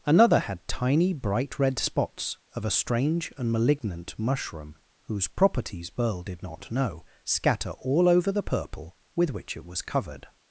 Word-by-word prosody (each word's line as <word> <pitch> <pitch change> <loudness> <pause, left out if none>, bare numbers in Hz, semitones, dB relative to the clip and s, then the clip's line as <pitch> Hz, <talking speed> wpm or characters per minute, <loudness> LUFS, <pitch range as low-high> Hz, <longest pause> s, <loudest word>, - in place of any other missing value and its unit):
Another 195 +11 +8
had 95 -3 -6
tiny 150 +9 +2
bright 125 - -2
red 135 -2 +2
spots - - -1 0.2
of - - -5
a 110 - -1
strange 135 - +1
and 120 -4 -1
malignant 115 -7 0
mushroom 110 - -4 0.3
whose 100 -3 -1
properties 110 - 0
Burl 110 -5 -2
did 90 -1 -9
not 80 +1 -11
know, 115 - -2 0.2
scatter - - +1
all 155 +8 +3
over 180 +2 +5
the 205 +1 0
purple 80 - -5 0.2
with 175 -3 +2
which - - -7
it - - -12
was 90 0 -3
covered. - - -4
120 Hz, 160 wpm, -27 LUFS, 90-150 Hz, 0.3 s, Another